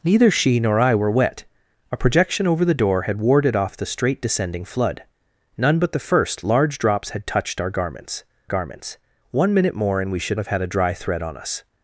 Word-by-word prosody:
Neither 220 +6 +6
she 125 -8 +3
nor 110 -2 +2
I 125 -1 +5
were 105 0 +1
wet; 125 +3 0 0.5
a - - -4
projection 170 +8 +2
over 170 +1 +2
the 170 - +3
door 95 - +1
had 105 +1 -3
warded 135 +2 +3
off 100 0 -2
the - - -5
straight 130 +1 -1
descending 90 -7 -3
flood; - - -3 0.5
none 145 +7 +3
but 175 0 0
the 150 - -2
first, - - 0
large 135 - +2
drops 105 -3 0
had 105 0 -9
touched - - -2
our 90 - -3
garments 90 -7 -6 0.2
garments; - - -6 0.3
one 195 +2 +2
minute 185 -3 +2
more 100 -2 -1
and 95 0 -5
we 90 - -2
should 105 +4 -3
have 105 - -4
had 100 -2 -2
a 95 - -2
dry 90 -1 0
thread 85 -2 -5
on 80 - -8
us. - - -6
110 Hz, 215 wpm, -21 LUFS, 95-145 Hz, 0.5 s, Neither